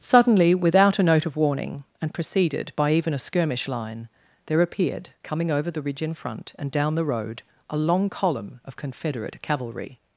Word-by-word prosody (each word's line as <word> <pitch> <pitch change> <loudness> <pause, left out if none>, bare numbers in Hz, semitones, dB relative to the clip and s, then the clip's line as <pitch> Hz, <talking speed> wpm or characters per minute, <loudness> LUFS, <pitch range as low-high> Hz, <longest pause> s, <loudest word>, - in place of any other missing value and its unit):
Suddenly, 220 -8 +7
without 190 +3 +5
a 195 - +4
note 165 -1 +4
of 155 - -7
warning, 145 -2 -1 0.2
and 155 -1 -3
preceded 170 -1 -1
by 150 0 +2
even 160 0 +2
a 140 - -2
skirmish 150 -4 -1
line, 115 -2 -6 0.4
there 155 +2 +3
appeared 175 0 -2
coming 165 +1 -2
over 150 +4 0
the 155 -2 -6
ridge 140 +1 -5
in 160 +1 -2
front, - - -10
and 140 -2 -6
down 150 +2 0
the 165 +1 0
road, 115 -5 -4 0.3
a 150 - -6
long 175 +6 +2
column 130 - -3
of 135 - -14
Confederate 135 -3 -7
cavalry! 125 -3 -5
155 Hz, 185 wpm, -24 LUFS, 140-170 Hz, 0.4 s, Suddenly